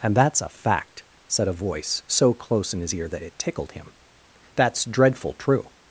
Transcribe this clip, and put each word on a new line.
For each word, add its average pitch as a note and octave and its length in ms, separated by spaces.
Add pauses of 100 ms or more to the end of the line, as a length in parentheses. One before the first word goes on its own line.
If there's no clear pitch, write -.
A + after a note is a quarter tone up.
'And A2 140
that's C3+ 260
a D#2 80
fact,' - 540 (240)
said G2+ 200
a F#2 60
voice E2 540
so B2+ 260
close - 400
in F#2 80
his E2+ 120
ear E2 140
that D#2+ 160
it E2 160
tickled - 340
him. D#2+ 200 (600)
'That's - 300
dreadful B2+ 480
true. - 380 (200)